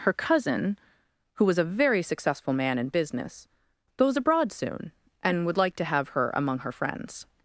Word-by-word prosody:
Her - - +3
cousin, 220 -10 +1 0.6
who 215 - +4
was 185 -2 +3
a - - +5
very 205 - +3
successful 145 -4 -2
man 130 -1 0
in 125 +2 -3
business, 160 +1 -4 0.5
goes 265 +1 +4
abroad 310 - +2
soon, 185 -6 -7 0.3
and 175 -2 +1
would 175 +2 -1
like 190 -2 +3
to 175 - -3
have 145 -4 0
her - - 0
among 135 -2 0
her 125 -1 -6
friends. 125 - -6
175 Hz, 175 wpm, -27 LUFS, 140-205 Hz, 0.6 s, a